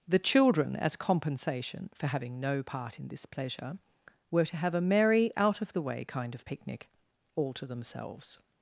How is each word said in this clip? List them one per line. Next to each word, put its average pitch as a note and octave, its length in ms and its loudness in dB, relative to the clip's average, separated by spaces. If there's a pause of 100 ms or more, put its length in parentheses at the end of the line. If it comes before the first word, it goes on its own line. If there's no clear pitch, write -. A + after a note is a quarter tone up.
The F#3 120 4
children, E3+ 560 6
as - 200 0
compensation D3 960 -2
for - 140 -4
having B2 320 -4
no C#3 240 0
part B2 360 -8
in C3 100 -10
this - 180 -12
pleasure, C3 520 -8 (520)
were E3+ 160 4
to E3+ 100 -8
have E3+ 180 0
a F3 80 0
merry, A3 540 4
out G#3 260 2
of G#3 100 -6
the F3 100 -2
way B2 220 -4
kind A#2+ 300 -6
of - 120 -14
picnic - 460 -10 (460)
all C3+ 180 -2
to - 120 -10
themselves. A#2+ 760 -10 (220)